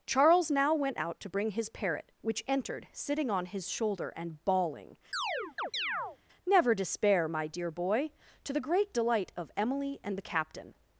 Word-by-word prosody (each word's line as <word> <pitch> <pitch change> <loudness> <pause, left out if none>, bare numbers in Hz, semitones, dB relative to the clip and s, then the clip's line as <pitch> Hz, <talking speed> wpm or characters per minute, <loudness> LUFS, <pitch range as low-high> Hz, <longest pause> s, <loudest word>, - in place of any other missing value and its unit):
Charles 320 +5 +7
now 285 +1 +4
went 275 -4 0
out 170 - -3
to 200 - -9
bring 200 +4 -1
his 220 +1 -3
parrot, 190 -6 -3
which 225 0 -2
entered, 270 -1 -2
sitting 290 -2 -1
on 185 -3 0
his 195 -1 -6
shoulder 210 -5 -2
and 165 -2 -9
bawling, 185 -5 0 1.5
"Never 355 - +6
despair 195 -2 +3
my 155 -1 -2
dear 170 +1 -4
boy," 210 - 0 0.3
to 280 - -4
the 295 - +1
great 395 +7 +1
delight 230 -4 +1
of 175 -3 -7
Emily 275 +6 -1
and 200 -1 -4
the 195 - -8
Captain. 155 -2 -3
215 Hz, 165 wpm, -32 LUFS, 180-275 Hz, 1.5 s, Charles